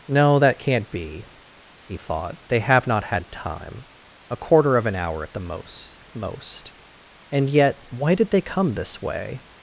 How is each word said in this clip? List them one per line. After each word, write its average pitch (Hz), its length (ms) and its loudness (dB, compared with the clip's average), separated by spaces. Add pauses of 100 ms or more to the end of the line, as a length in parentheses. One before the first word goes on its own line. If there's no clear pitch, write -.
"No, 143 320 6
that 135 180 4
can't 123 320 -2
be," 82 380 -10 (560)
he - 120 -12
thought, 82 400 -6 (120)
"they 120 120 2
have 127 280 2
not 107 180 0
had 90 260 -6
time. 82 540 -12 (460)
A 123 60 -6
quarter 147 380 4
of 117 120 2
an 98 80 -2
hour 82 280 -4
at 78 120 -10
the 98 80 -8
most - 580 -12 (140)
most. - 580 -10 (640)
And 139 180 0
yet, 143 380 4
why 143 260 0
did 208 160 0
they 196 100 4
come 175 340 -2
this - 280 -6
way?" 101 400 -8 (200)